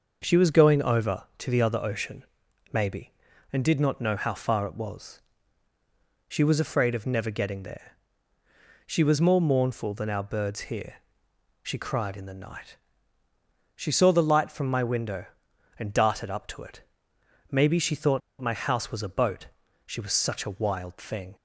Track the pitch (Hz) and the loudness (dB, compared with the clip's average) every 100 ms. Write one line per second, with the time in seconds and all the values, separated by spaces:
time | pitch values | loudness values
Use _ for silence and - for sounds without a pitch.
0 | _ _ - 175 180 160 151 143 127 117 | _ _ 2 4 6 8 8 6 4 2
1 | 107 92 - - - 123 113 110 107 104 | 0 -4 -8 -12 -2 2 2 0 -4 -6
2 | - 104 - _ _ _ _ 113 101 95 | -10 -12 -20 _ _ _ _ -2 -2 -4
3 | - _ _ _ _ 131 131 147 147 - | -14 _ _ _ _ -2 0 2 2 0
4 | 113 101 120 - - 110 101 98 107 95 | -2 -2 -4 -4 0 0 0 -6 -10 -10
5 | - - _ _ _ _ _ _ _ _ | -16 -20 _ _ _ _ _ _ _ _
6 | _ _ _ - 151 151 151 147 123 120 | _ _ _ 0 2 2 0 0 0 0
7 | 117 123 110 107 101 98 95 - - _ | -2 -2 -2 -4 -4 -6 -10 -14 -18 _
8 | _ _ _ _ _ _ _ _ - - | _ _ _ _ _ _ _ _ -6 0
9 | 151 147 170 185 160 131 127 - 110 104 | 2 4 4 4 4 2 2 -2 -6 -4
10 | 107 104 101 107 101 101 - 110 - - | -4 -4 -4 -2 -2 -4 -8 -8 -8 -16
11 | _ _ _ _ _ _ - - - 127 | _ _ _ _ _ _ -10 -8 -4 -2
12 | 101 98 95 95 95 - - - _ _ | -4 -6 -12 -12 -12 -14 -16 -20 _ _
13 | _ _ _ _ _ _ _ - - - | _ _ _ _ _ _ _ -8 -4 4
14 | 185 170 156 151 151 - 135 127 120 120 | 6 6 4 2 2 -6 -2 0 0 -2
15 | 113 95 - _ _ _ _ - 107 104 | -4 -8 -10 _ _ _ _ -10 -2 2
16 | 110 - 98 98 - - - - _ _ | 2 2 -6 -8 -8 -14 -14 -18 _ _
17 | _ _ _ _ _ 139 147 170 - 151 | _ _ _ _ _ 2 2 2 -2 0
18 | 147 135 _ - 120 110 - 123 - 107 | 0 0 _ -8 -6 -4 -2 -2 -2 -8
19 | 101 - 117 - - _ _ _ - - | -6 0 0 -2 -16 _ _ _ -10 -10
20 | 101 - - - 107 95 104 92 90 - | -4 -2 -2 -4 -8 -4 -2 -2 -8 -14
21 | - 107 92 98 | -10 -10 -10 -16